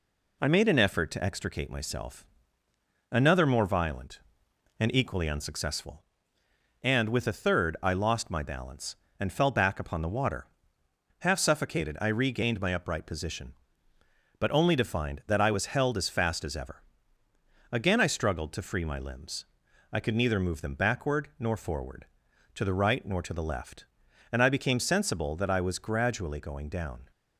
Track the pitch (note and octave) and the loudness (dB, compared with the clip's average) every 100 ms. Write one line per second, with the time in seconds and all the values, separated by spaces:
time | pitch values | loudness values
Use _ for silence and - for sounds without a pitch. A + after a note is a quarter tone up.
0 | _ _ _ _ C3+ F3+ A3+ D3 G2 - | _ _ _ _ 4 6 6 6 4 2
1 | D#2 - G2 - F#2 - C#2+ C#2 - C2+ | -2 -2 -4 -2 -6 -6 -6 -6 -8 -8
2 | A1+ - - _ _ _ _ _ _ _ | -8 -12 -20 _ _ _ _ _ _ _
3 | _ A#2 C#3+ F#3 D3 A#2+ G2 F#2+ E2 B1+ | _ 4 6 6 6 4 4 2 0 -4
4 | C2 - _ _ _ _ _ _ A2 C3 | -12 -18 _ _ _ _ _ _ 2 2
5 | - F#2+ D#2+ D2 - - D#2 - C#2 D2 | 2 -2 -2 -2 -6 -6 -6 -6 -10 -18
6 | _ _ _ _ _ _ _ _ B2+ C3 | _ _ _ _ _ _ _ _ 0 2
7 | G#2+ A#2+ A#2 - G3+ F3+ E2+ D#2 F#2+ F#2 | 4 2 0 0 2 4 2 0 0 2
8 | G#2+ A#2 - E2 C#2 C2 B1+ C2+ - - | 2 0 -2 -4 -4 -8 -10 -12 -14 -14
9 | _ _ F#2+ - C#3 A2 F#2+ - - E2+ | _ _ -6 0 0 4 2 0 -6 -4
10 | E2 A2+ C3 C2 - _ _ _ _ _ | -4 -2 -4 -4 -12 _ _ _ _ _
11 | _ _ F3 F#3+ - D3+ C3 - D2+ D2 | _ _ -2 2 2 2 0 -4 -4 -2
12 | G#2+ G#2+ C3 A#2 A#2 G#2+ F#2 F2+ - D#2+ | -2 2 0 0 -2 0 -2 -2 -2 -6
13 | - D#2+ E2 - C2+ - _ _ _ _ | -6 -8 -6 -8 -12 -18 _ _ _ _
14 | _ _ _ _ G#2+ D3 F3 D3+ G#2+ E2+ | _ _ _ _ 0 4 4 4 2 -2
15 | D2 C#2+ - G#2 G#2+ G2+ - C#3+ C3 G2+ | -4 -6 0 4 4 2 0 0 0 0
16 | - - F2 E2 D#2 D#2 C2 - _ _ | -2 0 0 0 -6 -8 -10 -14 _ _
17 | _ _ _ _ _ _ _ A#2+ D#3+ A3+ | _ _ _ _ _ _ _ 0 2 2
18 | F3 - A2 E2 D#2 - - G2 D#2+ C#2 | 2 2 0 0 -4 -6 -4 -4 -2 -4
19 | C2+ C2 - - - _ _ _ _ A2 | -8 -12 -12 -12 -14 _ _ _ _ -4
20 | A#2+ A2 B2 G#2 F2+ D#2 D2 C#2+ G2 A#2+ | -2 2 2 2 0 -2 -6 0 0 0
21 | D3 D3 C#3+ _ A#2 A2 - D2+ C2 C2+ | -2 -4 -4 _ -4 -2 -4 -6 -6 -14
22 | - _ _ _ _ - G2 F#2 G2+ C3 | -20 _ _ _ _ -4 0 2 2 2
23 | - F#2 - F2 D#2+ B1+ - - - _ | -2 -6 -4 -6 -4 -6 -8 -20 -20 _
24 | _ _ _ A#2 B2+ C3+ C#3 B2 - F#3+ | _ _ _ 2 4 4 0 0 2 0
25 | G3+ F2 D2 D#2+ G2 F#2+ F2+ F2+ - A2 | 0 -2 -2 -2 0 2 0 -4 -4 0
26 | A#2+ A2 E2 D2 D2+ C#2+ D2 F2+ D#2 A#1+ | 0 -2 -6 -6 -8 -8 -6 -6 -6 -8
27 | C2 _ _ | -18 _ _